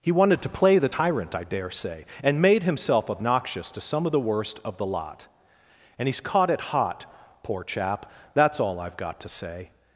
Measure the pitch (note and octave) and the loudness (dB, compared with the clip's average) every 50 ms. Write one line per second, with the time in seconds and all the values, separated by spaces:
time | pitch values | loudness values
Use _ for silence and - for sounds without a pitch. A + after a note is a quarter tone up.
0 | _ E3+ E3+ F3+ G3 G3+ F3+ - - - - - F#3 F#3+ F#3+ F#3 C#3 - - - | _ 2 4 4 6 6 4 2 2 -8 0 4 6 6 6 6 4 2 0 0
1 | D#3 F3 E3 A#2 F2 - - F2 F2 E2+ - G2 F#2 F2+ - - - F#2+ E2 D#2+ | 0 0 0 -2 -4 -4 -6 -8 -6 -4 -6 -6 -4 -6 -8 -8 -8 -8 -8 -10
2 | D#2 - - - - C#3 C#3+ D3 F3 F#3+ G#3 A3+ F3 F3+ D#3+ - - - C3+ A2 | -14 -18 -16 -2 0 0 2 4 6 6 6 6 4 0 -2 0 0 2 2 2
3 | - - G#2 - A2 A#2+ B2 C3 - - - F2+ E2 - - - - - - D3+ | 2 0 -6 -2 0 0 0 0 0 -4 -8 -8 -10 -10 -12 -12 -6 -4 -2 -2
4 | E3+ E3 D3+ C#3+ B2 A2 G#2+ G#2+ G#2+ - - - - A2+ G2+ - G#2 F#2+ F#2+ F2 | 0 2 2 2 2 2 0 -2 -2 -4 -10 -10 -10 -10 -6 -4 -4 -4 -4 -4
5 | D#2+ D2+ C#2+ - - _ _ _ _ _ _ _ _ _ _ _ _ _ _ - | -6 -8 -12 -18 -20 _ _ _ _ _ _ _ _ _ _ _ _ _ _ -4
6 | B2 C3+ B2+ - - - - G3 F#3 F3 D#3+ - - - - C#3+ A2+ F2+ - - | -4 -4 -4 -4 -8 0 2 2 2 2 0 -4 -4 -2 0 0 0 0 -2 -8
7 | - - - - - _ _ _ - - G#2 F#2 F2+ - - A2 F#2+ F#2+ G2+ G2+ | -14 -20 -20 -20 -20 _ _ _ -8 -6 -6 -6 -6 -6 -4 -4 -2 -2 -4 -6
8 | - - - - - _ _ C#3 D3 D3+ - - A#2+ G2 F2+ F2 F2 F2+ F2 - | -8 -18 -20 -20 -20 _ _ 4 4 4 4 0 -2 -2 -2 -6 -8 -10 -10 -8
9 | F#2 E2+ E2 - - G#2+ - - - E2+ E2+ F2+ F#2 - _ _ _ _ _ | -8 -8 -8 -10 -12 -12 -10 -10 -10 -10 -10 -12 -14 -16 _ _ _ _ _